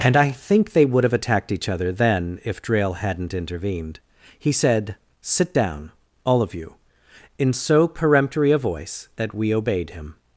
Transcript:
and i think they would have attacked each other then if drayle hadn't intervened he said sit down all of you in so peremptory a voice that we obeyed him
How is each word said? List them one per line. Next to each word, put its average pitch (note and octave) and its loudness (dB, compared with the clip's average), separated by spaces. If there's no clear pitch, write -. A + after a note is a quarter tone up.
and B2+ 4
i C#3+ 2
think G3+ 0
they D#3 6
would B2+ 2
have A#2+ 2
attacked A2+ -2
each G2 -4
other F2+ -2
then F#2 0
if G#2+ -8
drayle G2+ 0
hadn't F#2 -4
intervened E2+ -6
he D3+ 0
said A2 0
sit - -2
down D#2 -2
all B2+ 2
of F#2+ -4
you E2 -12
in C3 2
so D#3 2
peremptory D3 2
a D3 4
voice F2 -6
that G#2+ -6
we G#2+ 0
obeyed G#2+ -2
him D#2+ -14